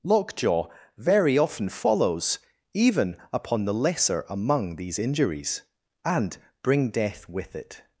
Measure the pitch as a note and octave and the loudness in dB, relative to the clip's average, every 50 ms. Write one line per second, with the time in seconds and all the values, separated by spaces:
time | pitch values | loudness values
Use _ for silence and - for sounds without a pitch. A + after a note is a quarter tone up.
0 | - F3+ G#3+ G#3+ F#3+ - - - B2 G#2 F2 E2 D#2+ - - - - _ _ - | 2 4 2 2 2 -2 -6 -2 0 2 2 2 -2 -4 -12 -20 -20 _ _ -4
1 | A2 E3 G3 G#3 F3+ D3 B2+ C#3+ D3+ D#3+ - - G#2+ F#2 - - - A2 A2 G2 | 2 4 4 4 4 4 4 4 2 2 0 -4 -4 -4 -4 0 2 2 4 4
2 | A#2 F#2+ E2 E2 - - - - _ _ _ _ _ _ _ G3 A#3 B3+ G#3+ D#3+ | 4 2 2 0 -2 -4 -4 -6 _ _ _ _ _ _ _ 2 2 4 4 2
3 | G#2+ F2+ E2+ - - _ - B2+ - - A#2+ A2 G2+ G2+ G2+ A2 C3 E3+ F3 - | 0 0 -4 -8 -10 _ -6 -6 -2 -2 -2 -2 0 -2 0 0 0 0 0 0
4 | - - F#2 E2 - - G2 G2 G2+ C3 D3 C#3 G#2 F2 E2+ D#2+ F2+ F2+ E2+ - | 0 0 0 -2 -2 -4 -6 -4 0 0 0 0 -2 -4 -6 -8 -8 -6 -4 -2
5 | A2 B2+ C#3+ D3+ C#3 G2 D#2 D2 C#2+ - - - - _ _ _ _ _ _ _ | -2 -2 0 0 0 0 0 -4 -6 -6 -8 -8 -12 _ _ _ _ _ _ _
6 | _ D#3+ F3+ D#3 G#2+ F2 - - _ _ _ _ - B2+ C#3 C#3+ C3+ A#2 G#2 A#2 | _ -2 0 0 -2 -2 -6 -12 _ _ _ _ 0 0 2 2 2 0 0 -2
7 | G#2+ G#2 G2+ - - - E2+ F#2+ F2+ - - D2+ - - - - _ _ _ _ | -2 -2 -4 -8 -16 -8 -8 -8 -8 -6 -10 -12 -12 -12 -18 -20 _ _ _ _